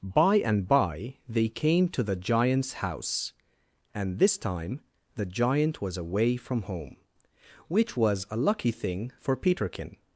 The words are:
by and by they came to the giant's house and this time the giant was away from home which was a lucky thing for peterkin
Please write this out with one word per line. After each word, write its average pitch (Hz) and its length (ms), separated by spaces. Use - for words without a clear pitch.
by 160 340
and 107 300
by 101 500
they 113 180
came 170 420
to 139 120
the 101 140
giant's 120 580
house - 600
and 98 240
this 185 200
time 92 440
the 104 120
giant 131 540
was 92 160
away 101 400
from 123 260
home 85 340
which 214 320
was 104 340
a 110 60
lucky 139 340
thing 101 480
for 135 160
peterkin 107 600